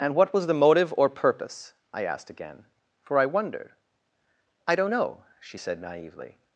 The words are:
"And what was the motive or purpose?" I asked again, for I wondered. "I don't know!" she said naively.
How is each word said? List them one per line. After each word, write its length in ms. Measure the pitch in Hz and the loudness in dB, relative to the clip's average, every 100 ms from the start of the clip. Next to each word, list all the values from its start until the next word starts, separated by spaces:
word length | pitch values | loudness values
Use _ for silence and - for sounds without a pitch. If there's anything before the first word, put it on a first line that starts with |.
"And 140 | 143 | 0
what 180 | 147 190 | 2 2
was 140 | 196 170 | 2 0
the 60 | |
motive 380 | 151 147 160 175 - | 6 8 6 4 2
or 120 | 135 | 0
purpose?" 640 | - 139 - - - - _ _ | 4 0 0 -10 -12 -20 _ _
I 120 | - | -8
asked 260 | 92 69 - | -6 -6 -12
again, 340 | 82 80 69 _ _ _ _ | -14 -14 -16 _ _ _ _
for 160 | _ 143 | _ 0
I 80 | 135 | 2
wondered. 420 | 185 208 - - _ _ _ _ _ _ _ _ _ - | -2 -4 -10 -14 _ _ _ _ _ _ _ _ _ -2
"I 80 | |
don't 160 | 170 196 | 0 0
know!" 360 | 240 165 - _ _ | -2 -4 -6 _ _
she 180 | - 95 | -20 -12
said 240 | - 85 | -8 -8
naively. 560 | 87 87 82 - 64 _ _ | -10 -12 -14 -16 -18 _ _